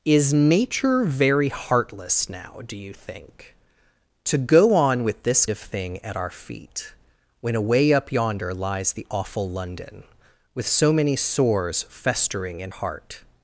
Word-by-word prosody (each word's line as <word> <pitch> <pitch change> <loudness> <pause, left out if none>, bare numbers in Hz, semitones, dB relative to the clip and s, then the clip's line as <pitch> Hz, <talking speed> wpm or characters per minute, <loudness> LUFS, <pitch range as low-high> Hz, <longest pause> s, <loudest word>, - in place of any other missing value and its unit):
"Is 150 -2 +4
Nature 225 - +3
very 140 - +2
heartless 110 -9 -1
now, 90 +5 -14
do 115 -2 -11
you 100 -1 -13
think, - - -18 0.7
to 150 - 0
go 160 - +6
on 135 -9 +3
with 105 -2 -3
this 120 +1 +4
of 110 -1 -4
thing 95 -4 -8
at - - -8
our - - -5
feet, - - -12 0.5
when 120 0 -4
away 120 +7 +3
up 140 - +1
yonder 110 -7 -2
lies 95 +1 -2
the - - -12
awful 100 0 -5
London, 90 -1 -11 0.5
with - - -6
so 150 0 +4
many 150 -3 +2
sores 105 - 0
festering 95 -3 -2
in 95 0 -10
heart?" - - -10
115 Hz, 145 wpm, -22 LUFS, 95-145 Hz, 0.7 s, go